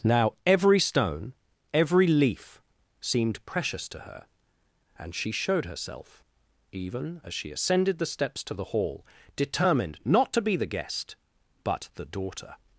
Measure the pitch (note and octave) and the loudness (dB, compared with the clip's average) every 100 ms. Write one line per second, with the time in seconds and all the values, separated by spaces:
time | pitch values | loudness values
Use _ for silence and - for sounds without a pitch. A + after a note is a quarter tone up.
0 | A2+ A#2+ A2 _ - F#3+ G3 G3 - C#3+ | 4 4 2 _ 2 4 6 4 4 2
1 | G2 D2+ B2 - _ _ _ D3+ D#3 F3+ | 0 -2 -8 -14 _ _ _ 0 4 4
2 | F3+ D3+ C#3 F2+ - - _ _ _ _ | 6 6 4 2 -10 -20 _ _ _ _
3 | - B2 A2+ G#2+ - F3+ - F#2 - - | -2 0 0 -2 -6 -4 -4 -6 -10 -14
4 | - - - _ _ _ _ _ _ - | -14 -16 -18 _ _ _ _ _ _ -14
5 | F2 - A2 - - F#3+ E2+ C#2+ - B1+ | -10 -6 -6 -4 0 0 -2 -8 -10 -12
6 | - - _ _ _ _ _ F#2+ F#2 A#2+ | -16 -20 _ _ _ _ _ -8 -6 -6
7 | D3+ F3 F2 - - C#2+ - F#3 F#3+ E3+ | -8 -10 -10 -10 -8 -6 0 2 2 0
8 | E3 - C3+ - - G2 F#2 A2+ F2+ C2+ | -6 -2 -4 -4 -8 -8 -2 -2 -2 -4
9 | - - - - C#3+ - F#3 C#3+ E2+ - | -16 -20 -16 -4 -4 2 2 2 0 -4
10 | A2+ G3 C4 A#3 G#3+ F3 F#2 F#2 - - | 2 4 4 0 0 0 -2 -4 -6 -10
11 | - - _ _ _ _ - E2+ - - | -12 -18 _ _ _ _ -4 -4 -6 -12
12 | D2+ G2 F#2+ - - - _ | -8 -6 -6 -8 -16 -20 _